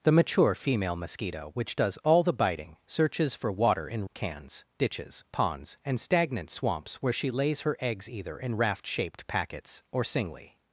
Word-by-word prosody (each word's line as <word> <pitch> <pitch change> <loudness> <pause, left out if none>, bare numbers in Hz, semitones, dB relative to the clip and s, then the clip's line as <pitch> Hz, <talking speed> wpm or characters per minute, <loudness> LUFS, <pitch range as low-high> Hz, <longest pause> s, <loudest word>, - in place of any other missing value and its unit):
The 155 - +7
mature 165 +2 +6
female 100 -10 0
mosquito, 80 -3 -4
which 120 -3 -3
does 100 -2 +2
all 160 +3 +6
the 175 0 +3
biting, 80 - -1
searches 155 -3 +2
for 110 - -2
water 110 +5 +3
in 110 -4 -5
cans, 75 -7 -5
ditches, - - -2
ponds, - - -1
and 130 -3 -1
stagnant 135 - +2
swamps - - -2
where 125 -3 +2
she 135 - 0
lays 140 +3 +1
her 150 -1 0
eggs 115 -4 -2
either 110 -6 -8
in 125 -3 -3
raft 110 -3 +1
shaped - - -3
packets - - -3
or - - 0
singly. - - -3
120 Hz, 175 wpm, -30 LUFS, 95-145 Hz, -, The